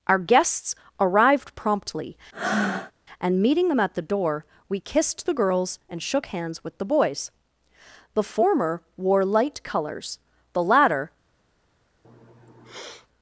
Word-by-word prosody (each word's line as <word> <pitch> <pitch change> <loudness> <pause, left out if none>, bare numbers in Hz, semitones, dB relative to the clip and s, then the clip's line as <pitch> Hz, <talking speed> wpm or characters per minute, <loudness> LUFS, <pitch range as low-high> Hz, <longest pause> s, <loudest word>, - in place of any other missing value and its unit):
Our 190 - +5
guests 240 - +3 0.2
arrived 220 +8 +4
promptly, 210 -3 -4 1.0
and 185 +1 +1
meeting 315 - +3
them 280 -8 +2
at 195 - 0
the 180 - -3
door, 155 -4 -2 0.2
we 195 0 -3
kissed 305 - -1
the 355 - 0
girls 185 - 0
and 170 -2 -10
shook 275 - -2
hands 170 -4 -7
with 165 - -12
the 195 - -5
boys. 295 +6 0 0.8
The 215 - +1
former 185 - +1
wore 190 +1 +2
light 220 +8 +1
colors, - - -5 0.3
the 175 -1 +1
latter 275 +10 +4
195 Hz, 125 wpm, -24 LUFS, 180-260 Hz, 1.0 s, Our